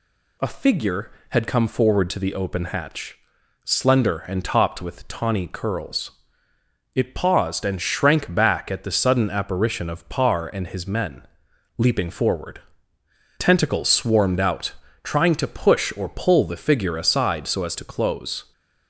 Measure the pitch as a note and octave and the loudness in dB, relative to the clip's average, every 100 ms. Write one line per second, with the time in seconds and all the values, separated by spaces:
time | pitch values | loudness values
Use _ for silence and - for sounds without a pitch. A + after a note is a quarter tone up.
0 | _ _ _ _ C3 - C4+ F#3+ G#2+ F#2 | _ _ _ _ -8 0 2 2 0 -2
1 | - - _ B2 A2 B2 A2+ - A2 G2+ | -6 -18 _ -2 2 0 0 4 4 4
2 | F2+ G2+ F#2+ F#2+ F#2 F2+ F2 F#2 D2+ - | 2 -2 -4 -2 -4 -4 -4 -6 -6 -12
3 | - - _ _ _ _ - - C3 C3 | -14 -16 _ _ _ _ -4 0 4 4
4 | G#2+ E2 - F#2+ - A#2 G2 - F2 - | 2 -2 -4 -6 0 2 2 0 -10 -10
5 | - - A#2 G#2+ F2 - A2 F2+ D2+ - | -14 -4 -2 -2 -4 -6 -4 -4 -6 -8
6 | - _ _ _ _ _ _ _ _ C3 | -8 _ _ _ _ _ _ _ _ -4
7 | B2 - F3+ E3+ E2+ - G2+ F#2+ - - | -2 -2 2 2 0 -2 -4 -4 -4 2
8 | C#3 D#3 - F2+ G#2+ E2 - F#2+ - - | 2 2 0 2 2 2 -4 -8 -4 0
9 | B2+ B2+ G#2 G2+ G2 F#2 G#2 - E2+ E2 | 2 2 2 -2 -2 0 0 -2 -6 -8
10 | - - B2+ F2 E2 G2 F2+ F#2+ F2+ A2 | -8 0 2 2 -2 -6 -6 -6 -4 -4
11 | F#2 C2 - _ _ _ _ - B2 A2+ | -4 -8 -20 _ _ _ _ 0 2 2
12 | E2+ - A2+ E2 - - - _ _ _ | -4 0 0 0 -6 -16 -20 _ _ _
13 | _ _ _ _ - F3+ D3+ F2 - - | _ _ _ _ 4 4 4 0 0 0
14 | A#2 A2 F#2+ F2+ F#2+ E2 - - - _ | 4 4 4 2 0 -2 -8 -12 -20 _
15 | - D3 F3 D#3 - - G#3 D#3+ - - | -4 2 2 2 -2 0 4 4 0 -6
16 | F#2 - - F3 C3+ C#3+ - C#3 F#2 D#2+ | -8 -2 4 4 4 -2 0 2 0 -2
17 | E2+ C#3 A#2+ E2 D2 G2 E2+ - - - | -2 0 0 -2 -4 -4 -4 -6 -10 -2
18 | G#2+ E2 - - - _ _ _ | -2 -2 -8 -10 -12 _ _ _